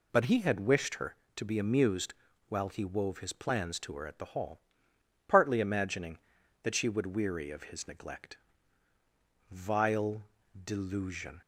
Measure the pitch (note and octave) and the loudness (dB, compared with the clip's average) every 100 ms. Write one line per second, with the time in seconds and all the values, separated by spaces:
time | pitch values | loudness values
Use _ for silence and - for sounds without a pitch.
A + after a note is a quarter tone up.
0 | _ A#2+ A#2+ B3 F3 G2+ G2+ C#3 - - | _ 2 4 2 4 0 4 2 2 -6
1 | - - _ - G#2+ G#2+ G2+ C3 B2 F#2 | -8 -8 _ -10 -4 -2 2 4 4 2
2 | - - _ _ _ G2+ G2 - G2 G2+ | -4 -10 _ _ _ -4 -2 -4 -4 -2
3 | G2 F2+ F#2 - - A#2+ E2+ E2+ - C#2+ | -2 -4 -10 -6 -2 0 -2 -6 -8 -8
4 | D2+ - F2 C#3+ D#2+ E2 _ _ _ _ | -8 -10 -8 -6 -8 -12 _ _ _ _
5 | _ _ - G3 C#3+ A#2+ G2+ G#2 F#2+ G2 | _ _ 6 8 8 4 2 2 0 -4
6 | E2+ D#2+ _ _ _ _ - - A#2+ G#2 | -8 -12 _ _ _ _ -4 0 0 0
7 | F#2+ G2+ G2+ E2+ D2 D2 - - - D2+ | -2 -2 -2 -2 -6 -10 -12 -12 -12 -12
8 | D#2 C2 - - _ _ _ _ _ _ | -12 -12 -14 -20 _ _ _ _ _ _
9 | _ _ _ _ _ F#2 F#2 G#2 A2 A2 | _ _ _ _ _ -10 -2 2 4 2
10 | G#2+ G#2+ - _ _ F#2+ F2+ G#2 F#2+ G2 | 0 -4 -12 _ _ -16 -6 -4 -2 -4
11 | F#2 E2+ D#2 D#2 | -4 -6 -10 -14